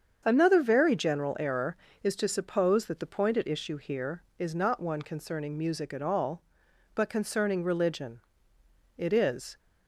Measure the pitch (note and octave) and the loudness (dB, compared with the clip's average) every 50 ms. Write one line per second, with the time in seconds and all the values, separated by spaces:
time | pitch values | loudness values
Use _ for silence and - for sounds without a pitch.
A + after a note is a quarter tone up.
0 | _ _ _ _ _ A3+ A#3 C4+ E4+ F#4 F#4+ F4+ C#4+ A3+ A3 B3+ D#4 E4+ A#3+ D#3+ | _ _ _ _ _ 4 6 6 8 8 6 6 6 6 4 6 6 4 2 2
1 | - E3 D3 C#3+ C#3+ C#3+ - - D3+ C#3+ C3 B2+ B2+ D#3 F3 _ - - - _ | 2 0 0 0 -2 -4 -4 -2 -2 -2 0 0 -2 -4 -6 _ -20 -20 -20 _
2 | - G3+ F#3+ - A3 F#3+ - G#3 F#3 - - G#3 F#3 F3+ G3 A3+ - - D#3+ _ | -4 -4 -2 0 -4 -2 -2 -4 -6 -2 0 2 4 4 4 2 0 -2 -8 _
3 | E3+ - - - G3+ G#3+ A#3 A#3 - - D3+ - - - D#3 C#3+ - - C#3+ C3 | -8 -8 -2 -2 0 0 0 0 -2 -2 -4 -4 -4 -8 -8 -10 -6 -8 -6 -6
4 | B2+ C3+ E3 E3+ _ _ _ _ F3+ E3 D#3 E3+ F#3 A3 B3 - F3 E3+ D#3 D3+ | -4 -6 -8 -10 _ _ _ _ -6 -4 -2 -2 -2 -2 -2 -2 -4 -6 -4 -6
5 | D3 - E3 D3+ - - E3 D#3 D3 D3 D3 D3+ D#3+ E3 D#3+ D3+ D3+ - C#3+ C3 | -6 -8 -10 -10 -8 -8 -8 -6 -6 -6 -6 -4 -4 -4 -4 -4 -6 -8 -6 -6
6 | C#3+ D#3+ G3 F#3+ C#3 B2+ E3 F3 _ _ _ _ _ _ _ _ _ _ _ - | -4 -2 0 0 -2 -2 -4 -8 _ _ _ _ _ _ _ _ _ _ _ -2
7 | G#3+ G#3 - A3 G#3 - - A3 G#3 G3+ G3 F3+ E3+ F3+ F3 E3+ E3+ E3+ D#3+ - | -2 -2 -2 -4 -4 -2 -2 -2 0 0 0 0 0 0 0 2 2 0 0 -4
8 | C#3+ A#2 A#2 A#2+ _ _ _ _ _ _ _ _ _ _ _ _ _ _ _ - | -10 -12 -12 -16 _ _ _ _ _ _ _ _ _ _ _ _ _ _ _ -6
9 | E3+ E3+ G3+ A#3 G#3 C#3 B2 B2 - - - _ _ _ _ _ _ | -2 0 2 2 2 2 0 -4 -10 -14 -16 _ _ _ _ _ _